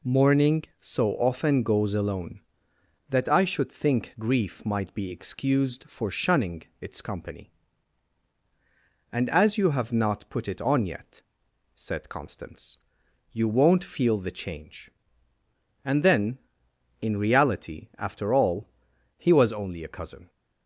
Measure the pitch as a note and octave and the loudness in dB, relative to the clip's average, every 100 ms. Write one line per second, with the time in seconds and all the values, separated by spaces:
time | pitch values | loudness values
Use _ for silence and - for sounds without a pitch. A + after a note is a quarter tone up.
0 | C3 C3 C3+ C#3+ D3 D#3 - _ - - | 0 4 4 6 4 2 -4 _ -8 0
1 | G#2+ - A#2+ A#2+ D#3 C#3 A2+ G#2 G#2 G#2 | 0 2 0 0 0 2 2 2 2 0
2 | G2+ G2 F2 - _ _ _ _ _ _ | -2 -4 -8 -14 _ _ _ _ _ _
3 | _ B2+ B2+ D#3 F#3+ - C3+ - D3 B2+ | _ -2 2 2 2 -2 -4 -2 0 0
4 | - - A2 C3 G2 - G#2+ G2+ F#2+ - | -2 -6 0 0 0 -6 -4 -4 -4 -6
5 | F#2+ F2+ - - C3+ C3+ C3+ B2 - - | -8 -8 -10 -6 -2 0 0 -6 -14 -6
6 | G#2+ - - E3+ F#2 E2+ - _ - - | -6 -4 0 0 0 -6 -14 _ -10 -10
7 | - F#2 D#2+ D2+ - _ _ _ _ _ | -8 -8 -8 -14 -18 _ _ _ _ _
8 | _ _ _ _ _ _ _ _ _ _ | _ _ _ _ _ _ _ _ _ _
9 | _ A#2+ B2 D#3+ G#3 G#3 F#3 C#3 A2+ A#2 | _ -4 0 2 2 2 0 0 0 0
10 | G#2+ G#2 - B2 - F2+ F#2 C#3+ F#2+ D2 | 0 0 -4 -6 -6 -4 0 0 0 -6
11 | - - _ _ _ _ _ - - D#2+ | -14 -20 _ _ _ _ _ -16 -8 -8
12 | - D#2+ D2 - - E2+ - - _ _ | -6 -12 -12 -12 -14 -12 -12 -12 _ _
13 | _ _ _ A2+ A2+ A2+ D3+ F#3 - - | _ _ _ -2 0 4 4 4 0 -2
14 | A#2+ G#2+ F#2 - - D#2 D#2 - - _ | 0 0 -4 -8 -10 -10 -14 -20 -20 _
15 | _ _ _ _ _ _ _ _ C#3 C#3+ | _ _ _ _ _ _ _ _ -2 2
16 | F#3 C3 G#2 C3 _ _ _ _ _ _ | 4 4 0 -6 _ _ _ _ _ _
17 | A2+ G#2 G#2+ B2+ C#3+ F#2+ - D2+ G#2 - | -4 0 2 4 4 0 -8 -12 -14 -10
18 | G2+ - G#2 C3+ G#2 F2 - _ _ _ | -10 -6 0 2 2 -2 -8 _ _ _
19 | _ _ E3+ D#3+ A#2 G#2+ G2 E2+ D#2 - | _ _ 4 4 4 0 -8 -8 -10 -10
20 | E2 C#2 - _ _ _ | -12 -12 -20 _ _ _